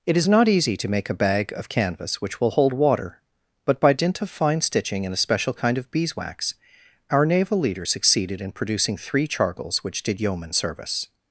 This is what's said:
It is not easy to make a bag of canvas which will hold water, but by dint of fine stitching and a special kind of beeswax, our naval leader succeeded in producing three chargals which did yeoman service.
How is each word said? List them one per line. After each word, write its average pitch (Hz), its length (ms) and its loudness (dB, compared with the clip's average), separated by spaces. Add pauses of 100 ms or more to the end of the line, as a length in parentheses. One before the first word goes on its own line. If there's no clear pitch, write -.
It 165 100 2
is 175 100 2
not 220 220 6
easy 170 280 2
to - 100 -6
make 101 240 -2
a - 20 0
bag 101 400 0
of - 160 -10
canvas 90 500 -2
which - 220 -6
will 117 100 2
hold 135 220 4
water, 127 480 0 (440)
but 135 140 2
by 143 140 6
dint 170 280 0
of 196 100 -6
fine 160 300 0
stitching 98 440 -2
and 95 80 -4
a 92 40 -4
special - 360 0
kind 123 240 0
of 127 140 -8
beeswax, 151 640 -4 (560)
our 143 120 4
naval 185 360 2
leader 95 260 -2
succeeded 95 560 0
in 98 120 -6
producing 104 440 -2
three 143 320 -2
chargals 85 500 -2
which - 240 -6
did 107 200 -2
yeoman 87 340 -4
service. - 560 -4 (220)